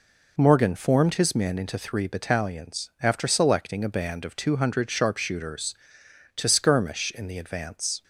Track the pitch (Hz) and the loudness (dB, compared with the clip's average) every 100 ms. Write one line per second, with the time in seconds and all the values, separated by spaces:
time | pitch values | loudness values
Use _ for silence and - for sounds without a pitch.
0 | _ _ _ - 139 147 107 85 - 131 | _ _ _ 4 6 8 4 0 2 4
1 | 165 - 175 117 92 92 95 101 - 107 | 4 2 0 2 0 -2 -4 -8 -4 -4
2 | 95 95 - 120 101 85 85 - - _ | -4 -6 0 0 0 -8 -12 -12 -12 _
3 | 117 - - - 156 95 - 98 107 101 | 0 0 -2 2 4 4 0 -6 -4 -2
4 | 87 85 82 - - 143 131 123 117 - | -4 -6 -10 -6 -2 0 0 -2 -4 0
5 | 113 101 - 90 80 76 - - _ - | 0 0 -4 -6 -6 -8 -10 -10 _ -20
6 | - - _ - - - - 139 85 - | -20 -20 _ -4 0 4 4 4 0 -6
7 | - - 95 90 82 90 80 - - - | -8 -8 -10 -10 -8 -8 -10 -8 -8 -6